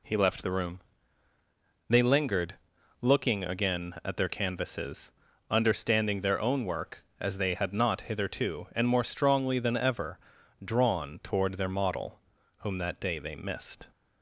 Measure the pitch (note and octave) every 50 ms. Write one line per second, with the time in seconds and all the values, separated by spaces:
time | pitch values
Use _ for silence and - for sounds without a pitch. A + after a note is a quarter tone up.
0 | _ - A2 G#2 G2 F#2 - - - F#2+ F#2 F#2+ F2+ F2 F2 F2+ _ _ _ _
1 | _ _ _ _ _ _ _ _ _ _ _ _ _ _ _ _ _ _ A#2 B2
2 | B2 A#2+ C3+ D3 D3+ B2+ G#2 F2+ E2+ E2+ - - _ _ _ _ _ _ _ _
3 | - B2 C#3 C#3 - C3 A2 G2+ F#2 D#2+ F#2 F#2 G2+ F#2+ F2+ F2 F2 F2 F2+ -
4 | - - F#2+ - F#2+ F2+ - - G#2 F#2 F2+ - F2+ - - - E2+ C#2 C#2 -
5 | - - _ _ _ _ _ _ _ _ A2+ A2+ A2 A2+ G#2+ - - - A2 A2
6 | G#2+ G#2+ G#2 G2 F#2 G2 G2 - G#2 A#2+ C#3 C#3 A#2 F#2 E2 D#2+ - - - -
7 | _ _ _ _ - G2 G2 F#2+ F#2+ F#2 F2+ - G2+ F2+ G2+ G#2 A#2+ A#2 F#2+ -
8 | - - A2 G2+ G2+ F#2 - - B2+ G2 D#2+ D2+ - - - - A#2+ B2 B2 B2
9 | A#2 - - - C#3+ C#3 C#3 C3+ C3+ C3 C3 B2+ A#2 A#2+ A#2+ A#2 A#2+ C3 A#2+ -
10 | D#2 D#2 F2+ - _ - - - - _ _ _ G2+ - A2 A#2+ B2+ A#2 F#2+ E2+
11 | D2 C#2 D2+ - - - - F#2+ F#2+ F#2+ F#2 F#2 F#2+ F#2 F#2+ G2 G2 F#2+ E2+ -
12 | G1+ - - _ _ _ _ _ _ _ _ _ - G#2 F#2+ F#2 F2+ F2 E2+ _
13 | - F#2 E2+ D#2 C#2+ D2+ D2+ - - G2+ E2+ - - - - - - - _ _
14 | _ _ _ _